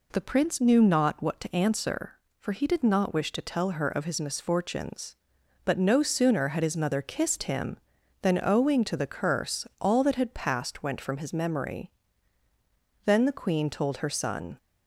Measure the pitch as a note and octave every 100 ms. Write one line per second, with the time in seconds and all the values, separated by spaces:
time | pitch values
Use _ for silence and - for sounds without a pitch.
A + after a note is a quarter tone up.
0 | _ G3 - B3+ D#4+ - A#3+ A#3 G#3+ D#3+
1 | D3+ - - - - F3 G3+ G#3+ - -
2 | - _ _ _ - G3 C#4+ F4 A#3 G3
3 | G3+ D#3+ D3 - - E3+ F#3+ D#3+ D3 -
4 | D#3 D#3+ D3 - - F3 F3 - - -
5 | - _ _ _ _ _ - F3+ F#3 C4
6 | D4 - B3+ G3 C#3 D#3 D#3+ E3 D3+ C#3
7 | - - D#4+ - - C3+ - - _ _
8 | _ _ F#3+ F3+ - G#3 C#4 C#4 G#3+ D3
9 | C#3+ - F#3 C3+ - - - _ F#3+ A#3+
10 | C#4 C4 A#3+ - - B2 A#2+ - C#3+ C#3
11 | - C#3 D#3 D#3+ E3+ D3+ - - - _
12 | _ _ _ _ _ _ _ _ _ _
13 | - G#3+ C4 C#4 - D#3 D3+ - C#3+ C#3
14 | D3 - A#2+ - F2 D3+ _ _